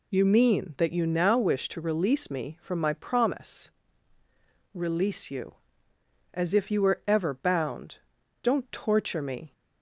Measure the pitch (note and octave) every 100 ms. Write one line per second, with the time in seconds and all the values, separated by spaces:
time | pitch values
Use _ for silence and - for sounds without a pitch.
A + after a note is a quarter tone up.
0 | _ F#3+ G3 G#3+ B3 E3+ - - E3 F3
1 | E3 E3 F#3 B3 G3 C3+ - E3 D#3+ D#3+
2 | G3 C#4+ - C3+ C#3 D#3+ - F3 D3+ D3
3 | - B3 A3 - - - - _ _ _
4 | _ _ _ _ _ _ _ F3 E3+ E3
5 | G3+ - - C3+ - - _ _ _ _
6 | _ _ _ F3+ F3 G3+ - G#3 G3 F#3+
7 | - G#3+ F3+ C3+ F3+ F3+ D3+ B2+ D3+ -
8 | _ _ _ _ A#3 C#4 - - - G#3+
9 | - E3 C#3 C3 D#3 _ _ _